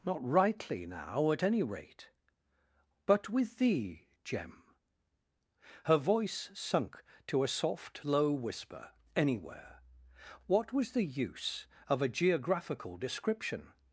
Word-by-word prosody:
"Not 185 -4 -2
rightly 185 - +2
now, 125 - 0
at 155 - 0
any 200 +2 +4
rate; 100 -6 -9 1.0
but 200 0 +5
with 235 0 0
thee, 120 - +1 0.2
Jem," - - -8 1.1
her 160 +1 +7
voice 200 +7 0
sunk - - -2 0.2
to - - +2
a - - +2
soft, 145 - -3
low 145 0 +4
whisper, 125 -6 -7 0.2
"anywhere" 130 - -1 0.7
What 220 +5 +2
was 265 -4 +1
the 240 -5 +1
use 130 - -4 0.2
of 140 -1 +2
a 135 - +3
geographical 170 - 0
description? 175 - -3
160 Hz, 115 wpm, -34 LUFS, 130-205 Hz, 1.1 s, her